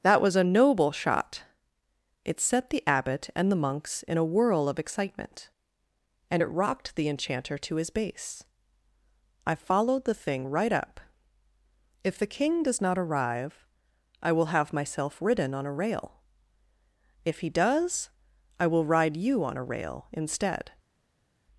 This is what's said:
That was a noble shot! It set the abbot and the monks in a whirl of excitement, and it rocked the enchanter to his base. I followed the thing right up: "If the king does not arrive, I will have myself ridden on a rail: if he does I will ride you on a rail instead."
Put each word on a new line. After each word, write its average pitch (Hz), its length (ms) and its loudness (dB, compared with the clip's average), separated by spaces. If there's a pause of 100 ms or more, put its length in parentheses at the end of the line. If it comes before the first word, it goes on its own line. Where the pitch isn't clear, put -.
That 202 180 6
was 190 140 2
a 190 80 6
noble 185 480 6
shot! - 520 -2 (800)
It 156 140 -4
set - 300 0
the - 180 -2
abbot 135 480 0
and 185 160 2
the 185 100 2
monks 143 420 -4
in 165 140 -2
a 165 80 4
whirl 175 420 2
of 139 120 -2
excitement, - 720 -8 (800)
and 170 140 2
it 156 60 2
rocked 156 480 -4
the 151 140 0
enchanter 143 480 -6
to - 180 -8
his 160 160 -4
base. - 540 -8 (1000)
I - 100 0
followed 233 500 -2
the 220 100 0
thing 131 320 -4
right 175 280 -2
up: - 280 -4 (1000)
"If 185 160 -4
the 208 140 -4
king 320 300 0
does 254 160 0
not 185 200 0
arrive, 139 680 -4 (540)
I 165 120 0
will 160 140 2
have 151 320 0
myself 147 400 -6
ridden 170 360 0
on 135 100 -6
a 143 80 -6
rail: 185 480 -6 (1040)
if 165 160 -2
he 165 80 -4
does 269 600 0 (480)
I 175 80 2
will 165 180 2
ride 160 320 2
you 220 260 0
on 131 140 -4
a 127 80 -6
rail - 480 -8
instead." - 600 -4 (840)